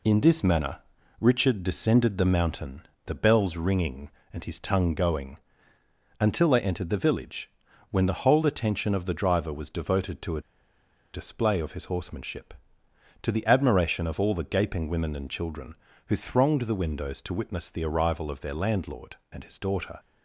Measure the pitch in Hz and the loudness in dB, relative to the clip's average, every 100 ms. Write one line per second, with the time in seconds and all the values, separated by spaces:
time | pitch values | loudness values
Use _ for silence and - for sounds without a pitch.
0 | 110 107 151 160 92 82 69 - _ _ | 4 6 6 4 2 2 0 -8 _ _
1 | _ _ 113 127 135 107 92 - - 120 | _ _ 2 4 2 0 -2 -2 4 4
2 | 113 95 92 90 85 - 69 69 - _ | 4 2 2 4 0 -2 -10 -12 -18 _
3 | - 71 110 113 95 82 87 95 80 65 | -10 0 4 4 2 -2 0 0 0 -6
4 | 73 _ _ - - - - 98 87 80 | -14 _ _ -10 -8 -8 -2 2 2 2
5 | 87 76 67 69 _ _ _ _ _ _ | 0 -2 -6 -16 _ _ _ _ _ _
6 | _ _ 107 - 170 127 98 87 87 98 | _ _ 0 2 4 4 2 -2 -2 0
7 | 156 95 - - - _ _ _ _ 98 | 0 0 -6 -14 -14 _ _ _ _ 0
8 | 92 85 127 151 156 - 107 101 107 98 | 2 2 4 4 2 0 -2 -2 -2 -2
9 | 90 82 95 87 80 73 76 87 78 95 | -2 -2 2 2 0 -8 -6 -6 0 0
10 | 95 80 - 78 - _ _ _ _ _ | 0 -8 -6 -6 -8 _ _ _ _ _
11 | _ - - - 113 98 78 90 - 90 | _ -10 -10 -2 0 0 -2 -8 -6 -6
12 | - 67 - - - - _ _ _ _ | -6 -10 -10 -12 -14 -20 _ _ _ _
13 | _ _ - 107 107 131 135 95 85 - | _ _ -2 -2 4 4 6 4 2 0
14 | 82 80 104 90 76 95 104 90 78 85 | -2 0 0 0 0 0 0 -2 -2 -2
15 | 80 73 69 - 82 76 62 - _ _ | -2 -4 -8 -6 -6 -6 -12 -18 _ _
16 | _ 104 - 123 139 147 110 101 82 73 | _ -4 0 2 4 2 0 -2 -2 -2
17 | 71 69 - 90 87 90 - - 80 80 | -6 -8 -6 -6 -4 -6 -6 -4 -2 2
18 | 82 80 78 71 73 73 101 104 - 64 | 0 0 -6 -6 -6 -4 -2 -2 -4 -10
19 | - - _ 69 - - 95 98 - - | -14 -20 _ -18 -16 -8 -4 -4 -6 -16
20 | _ _ | _ _